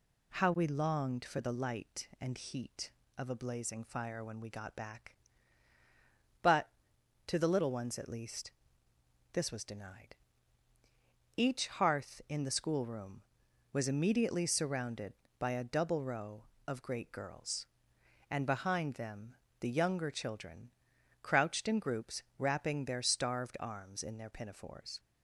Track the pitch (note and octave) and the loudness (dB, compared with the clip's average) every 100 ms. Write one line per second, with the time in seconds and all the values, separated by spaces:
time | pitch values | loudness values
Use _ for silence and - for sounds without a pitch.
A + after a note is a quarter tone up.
0 | _ _ _ - F#3 F3 E3 C#3+ D#3 D#3 | _ _ _ 4 4 6 4 4 4 4
1 | C3+ B2 - C3+ B2 A#2+ B2+ A2+ - - | 2 -2 -2 -4 -2 0 -2 -2 -6 -10
2 | - - B2+ B2 - C3+ A#2 - - _ | -10 -8 -6 -6 -6 -6 -6 -8 -10 _
3 | _ - B2+ A#2+ B2 A#2+ A2+ A2 A2+ B2+ | _ -8 -4 -2 -2 -4 -4 -6 -6 -4
4 | A#2 A2+ A2 A2 A2+ A2 A2 - G#2+ A2+ | -4 -6 -6 -8 -8 -8 -8 -8 -8 -10
5 | - _ _ _ _ _ _ _ _ _ | -16 _ _ _ _ _ _ _ _ _
6 | _ _ _ _ F3 D#3 - _ _ _ | _ _ _ _ 6 6 4 _ _ _
7 | _ _ - F3 D#3+ F#3+ D3 B2 A#2+ - | _ _ -2 2 4 4 4 0 -2 -4
8 | - A#2 A#2 - - _ _ _ _ _ | -6 -8 -6 -10 -12 _ _ _ _ _
9 | _ _ _ - E3 A2 - G2+ G2 G2+ | _ _ _ -2 -2 -6 -8 -10 -10 -14
10 | - - _ _ _ _ _ _ _ _ | -18 -20 _ _ _ _ _ _ _ _
11 | _ _ _ - B3 B3+ - - F3 D3 | _ _ _ 2 2 2 -6 4 4 4
12 | - - - D3 C3+ - - D3+ A#2 A2+ | -2 -18 -6 -2 0 -2 0 0 0 -6
13 | G2 G2 _ _ _ _ _ C#3+ C3+ C#3 | -10 -14 _ _ _ _ _ 0 2 4
14 | F3 A#3 A#3 F3 F3 - D3+ C3+ B2 A2+ | 4 4 4 2 2 2 2 0 -2 -4
15 | G2+ - _ _ B2 B2 B2 D3+ E3 D#3+ | -8 -10 _ _ 0 0 0 0 2 2
16 | C3 A#2 G#2 G#2+ - _ - B2+ - A#2+ | 0 -4 -6 -12 -18 _ -8 -6 -4 -4
17 | G#2+ - G2+ - - - - _ _ _ | -4 -8 -8 -8 -6 -6 -6 _ _ _
18 | _ _ _ C#3+ C3+ C3+ F#3 F3+ D3+ B2 | _ _ _ 0 2 2 2 2 0 -4
19 | A2+ G#2 A2+ - _ _ A#2+ C3 F3 F#3 | -6 -6 -12 -18 _ _ 0 4 4 2
20 | D#3 - B2 G#2+ F2 E2+ A#2 _ _ _ | -2 -2 -4 -6 -10 -14 -16 _ _ _
21 | _ _ - C#3+ D#3 - - A3 C#3+ A2+ | _ _ 4 6 6 2 2 2 2 0
22 | A2+ - - - C3+ C#3+ D#3 D3 C3 B2 | -2 -10 -12 0 2 2 2 0 0 0
23 | - - B2 B2 B2 - A2+ G2+ F#2+ G2 | 2 2 2 0 -4 -6 -6 -8 -10 -8
24 | - A2 A2 - A2 - - - - - | -8 -8 -10 -8 -10 -8 -12 -12 -12 -12
25 | _ _ | _ _